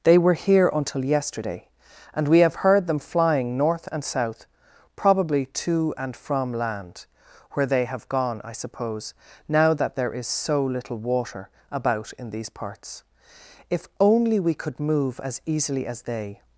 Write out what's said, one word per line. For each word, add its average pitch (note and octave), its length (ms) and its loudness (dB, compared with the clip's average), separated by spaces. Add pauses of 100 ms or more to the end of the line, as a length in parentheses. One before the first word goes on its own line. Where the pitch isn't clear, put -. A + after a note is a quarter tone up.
They E3+ 140 8
were F3 160 6
here F#3+ 400 4
until C#3+ 320 -2
yesterday, A2+ 600 -4 (460)
and D3+ 140 0
we E3 120 8
have E3 260 4
heard F#3+ 220 4
them D#3 100 0
flying C#3+ 580 0
north D#3 360 0
and D3+ 120 -6
south, A#2 440 -4 (480)
probably E3 500 2
to E3 500 -2
and C3 200 -6
from C3+ 360 -2
land, G#2+ 540 -6 (460)
where C#3 160 0
they B2+ 180 2
have A#2+ 240 -10
gone, B2 340 -2
I A2 80 -12
suppose, A2 640 -8 (340)
now D#3+ 280 4
that C#3+ 200 -2
there B2 180 -2
is A#2+ 140 -6
so - 360 -2
little B2+ 340 -4
water A2+ 520 -4 (220)
about A#2+ 460 -2
in A#2+ 140 -10
these A2 180 -8
parts. - 540 -12 (680)
If - 180 -4 (120)
only A3 400 4
we E3 160 0
could - 240 -10
move D3 420 0
as - 240 -8
easily C#3+ 400 -2
as A#2+ 180 -8
they! G#2+ 380 -6 (160)